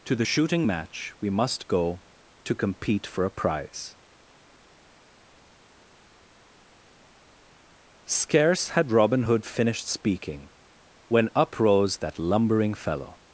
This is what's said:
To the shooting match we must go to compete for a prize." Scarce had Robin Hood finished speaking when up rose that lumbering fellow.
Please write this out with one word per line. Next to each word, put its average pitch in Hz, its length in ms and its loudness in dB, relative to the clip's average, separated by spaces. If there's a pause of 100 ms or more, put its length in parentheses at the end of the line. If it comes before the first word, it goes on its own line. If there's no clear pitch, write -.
To 135 100 0
the 113 100 0
shooting 160 440 0
match 85 540 -6
we 101 80 -2
must 110 380 -2
go 87 340 0 (420)
to - 120 -2
compete 101 520 -2
for - 180 -2
a 95 60 -2
prize." - 680 -6 (4000)
Scarce - 640 2
had 156 220 0
Robin 113 320 4
Hood 113 260 0
finished 117 420 -2
speaking 80 600 -4 (560)
when 117 280 4
up 147 240 0
rose 101 400 4
that - 200 -6
lumbering 107 560 2
fellow. 71 440 -8 (160)